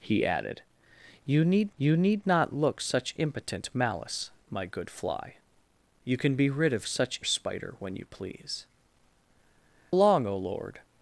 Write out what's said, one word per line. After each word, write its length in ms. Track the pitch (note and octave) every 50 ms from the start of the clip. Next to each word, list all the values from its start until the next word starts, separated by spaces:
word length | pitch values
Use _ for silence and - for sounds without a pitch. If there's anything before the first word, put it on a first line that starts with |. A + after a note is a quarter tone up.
he 240 | - - A2 G2 -
added, 360 | F2 F2 C2+ G#1 G#1 - - - _ _ _ _ _ - - - - - - _
"you 200 | C3+ C#3 D3+ D#3+
need 300 | E3+ F#3+ G#3 G#3+ G3+ _
you 200 | - C3+ D3 D#3+
need 300 | E3 F3+ G3 G#3+ G3+ -
not 260 | G3 F3+ E3 D3 -
look 280 | - C#3 D#3 C3+ - -
such 340 | - - - B2+ - - -
impotent 540 | - D#3+ D#3 - - - - - F#2 - - -
malice, 560 | B2 B2 A2+ G2+ E2+ - - - - - - - _ _ _
my 160 | A2 G2+ F#2+
good 240 | F#2 - F#2+ F2 -
fly. 460 | - - - F2+ D2 - - - - _ _ _ _ _ _ _ _ _ _ _ _ _ _
You 140 | B2+ B2+ B2+
can 180 | - C#3+ C3+
be 140 | B2+ C#3 C#3
rid 240 | C3+ C#3+ D#3+ D#3 B2
of 120 | G#2 -
such 340 | - - - C3 - - - -
spider 500 | - - - _ - G2 F#2 - - - -
when 160 | G2 F#2+ F#2+
you 80 | - - _
please. 560 | - - F#2+ F#2 - - - - - - - _ _ _ _ _ _ _ _ _ _ _ _ _ _ _ _ _ _ _ _ _ _ _ _ _
Long, 360 | - F#3 G3 G#3 G3 D#3 A#2+
O 120 | G2+ G2
Lord? 420 | G2 F#2 F#2 F#2+ - - G2 G2+ - - _ _ _